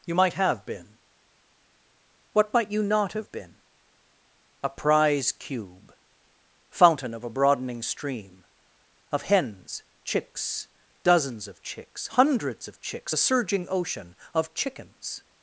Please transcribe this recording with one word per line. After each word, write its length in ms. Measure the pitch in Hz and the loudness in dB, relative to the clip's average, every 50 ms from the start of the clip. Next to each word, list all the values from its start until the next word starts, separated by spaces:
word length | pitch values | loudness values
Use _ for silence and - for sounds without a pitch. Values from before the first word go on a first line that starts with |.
| _ | _
You 100 | - 170 | -2 2
might 180 | 180 185 180 - | 2 2 2 2
have 320 | 165 196 170 131 104 - | 0 0 0 0 -2 -4
been 320 | - 110 92 87 101 - _ _ _ _ _ _ _ _ _ _ _ _ _ _ _ _ _ _ _ _ _ _ _ _ _ _ _ _ | -8 -10 -10 -10 -18 -20 _ _ _ _ _ _ _ _ _ _ _ _ _ _ _ _ _ _ _ _ _ _ _ _ _ _ _ _
what 200 | 208 208 208 - | 2 2 4 2
might 180 | 233 220 202 | 0 0 2
you 100 | 202 214 | -2 -2
not 300 | 214 196 214 214 208 180 | 0 2 2 0 0 -2
have 180 | - 208 208 _ | -4 -8 -10 _
been? 260 | - 226 92 87 - _ _ _ _ _ _ _ _ _ _ _ _ _ _ _ _ _ _ _ _ _ - | -10 -12 -12 -12 -18 _ _ _ _ _ _ _ _ _ _ _ _ _ _ _ _ _ _ _ _ _ -8
A 60 | 139 | -8
prize 640 | - - - 147 151 151 156 151 147 143 127 - - | -8 -2 2 4 4 6 4 4 2 2 0 -4 -4
cube, 600 | _ - - 143 120 104 90 90 92 98 - - _ _ _ _ _ _ _ _ _ _ _ _ _ _ _ | _ -10 -8 -6 -6 -8 -10 -14 -20 -20 -20 -20 _ _ _ _ _ _ _ _ _ _ _ _ _ _ _
fountain 440 | - - 180 170 160 139 135 117 113 | 4 8 8 8 8 4 -4 -8 -8
of 120 | 113 113 | -6 -8
a 40 | 120 | -6
broadening 520 | 113 131 139 139 143 123 127 127 120 117 | 0 4 4 4 4 2 0 -6 -6 -6
stream 640 | 117 - - - - 143 131 113 98 95 90 92 90 _ _ _ _ _ _ _ _ _ _ _ _ _ | -6 -8 -8 -6 -6 -6 -6 -6 -8 -12 -20 -20 _ _ _ _ _ _ _ _ _ _ _ _ _ _
of 120 | - 143 - | -4 -4 0
hens, 600 | - 202 190 151 113 101 92 95 - - - _ _ _ _ _ | 2 2 2 2 -2 -8 -12 -14 -14 -14 -14 _ _ _ _ _
chicks, 640 | - - 170 - _ _ - - - - - - _ _ _ _ _ _ _ _ | -4 -4 -4 -4 _ _ -8 -8 -6 -8 -8 -10 _ _ _ _ _ _ _ _
dozens 460 | 175 175 170 139 139 120 107 101 101 | 4 4 4 4 -2 -8 -8 -12 -14
of 120 | - _ | -16 _
chicks, 460 | _ - - - - _ _ - - | _ -12 -12 -12 -14 _ _ -12 -12
hundreds 600 | - - - 269 302 285 214 147 135 113 _ - 107 | 0 4 4 4 4 2 0 -2 -4 -6 _ -12 -16
of 100 | - _ | -14 _
chicks, 340 | - - - - _ - | -10 -10 -10 -8 _ -4
a 60 | 170 | -2
surging 500 | 147 - - 262 254 220 170 202 185 180 - | -2 0 0 0 0 0 0 -2 -4 -2 -2
ocean 440 | 190 185 175 - - 117 92 87 95 _ - - _ | -4 -4 -2 -4 -8 -10 -12 -14 -18 _ -20 -2 _
of 180 | 160 156 - | -2 -2 -2
chickens. 720 | _ - - 269 - - 92 90 _ _ - - - - _ _ _ _ | _ -6 -6 -6 -6 -10 -18 -18 _ _ -12 -12 -12 -12 _ _ _ _